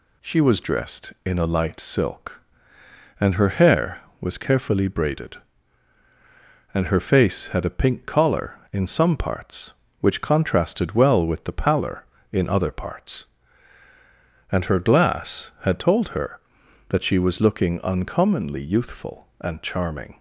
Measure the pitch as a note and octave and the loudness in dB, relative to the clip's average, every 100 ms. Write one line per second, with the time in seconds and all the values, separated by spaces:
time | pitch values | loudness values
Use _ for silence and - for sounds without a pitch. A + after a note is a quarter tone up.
0 | _ _ - E3 C#3 G2+ - B1+ A#1 - | _ _ -2 2 4 2 0 -4 -4 -10
1 | - - F#2+ F2 E2 E2 E2 - - - | -10 -8 -4 0 0 0 -2 -4 -2 0
2 | D#2 - - - _ _ _ _ - - | -2 -4 -18 -18 _ _ _ _ -20 -20
3 | - _ G2+ F2+ G2 - E3+ F2 A1 - | -20 _ 0 4 0 6 4 4 0 -10
4 | - _ F2 - - C3 - G2 G2 F2+ | -20 _ -8 -6 0 0 2 0 2 0
5 | D2+ C#2 A#1 - _ _ _ _ _ _ | -2 -2 -12 -16 _ _ _ _ _ _
6 | _ _ _ _ _ _ _ G2 E2 F#2 | _ _ _ _ _ _ _ -4 0 0
7 | - C3+ A2+ - - F#2 F2 - C3 B2 | 4 4 4 0 -4 -2 -2 0 0 0
8 | - - D#3+ E2 - - _ G2+ F#2+ - | -2 0 2 0 -6 -16 _ -4 -2 2
9 | E3+ D#3 - - - - - _ _ _ | 2 2 -4 -6 -6 -6 -6 _ _ _
10 | G2+ - - D3+ D#3 F#2 E2 - F2 G#2+ | 0 0 0 0 2 0 0 -4 -2 2
11 | C3+ A2 E2 D#2 - - - D3+ C#2 - | 4 4 2 -2 -4 -2 0 0 -2 -8
12 | _ _ _ G2+ F2+ G2 D#2+ - - - | _ _ _ -4 0 0 -2 -6 -12 -10
13 | - - - _ _ _ _ _ - _ | -8 -8 -10 _ _ _ _ _ -20 _
14 | _ _ _ _ _ F#2 - F#2+ F2+ C#3 | _ _ _ _ _ -2 2 0 4 4
15 | C#3+ D2 - - - _ - F2+ - G#3+ | 4 -2 -4 -6 -8 _ -2 0 2 2
16 | G3+ D#2 C#2+ - _ _ _ _ _ F#2 | 0 -6 -6 -10 _ _ _ _ _ -2
17 | - F#2+ F2+ - G#2+ - F2+ E2+ - F#2 | 0 2 2 2 0 2 -2 0 -2 -2
18 | F#2 - G3 E3 D2+ C#2+ C#2+ G#2 B2 - | -2 0 0 0 -4 -8 -2 -2 -2 -10
19 | - - _ _ F2 E2 - F#2 E2+ D2 | -12 -12 _ _ -8 -6 -6 -4 -4 -6
20 | - - | -12 -16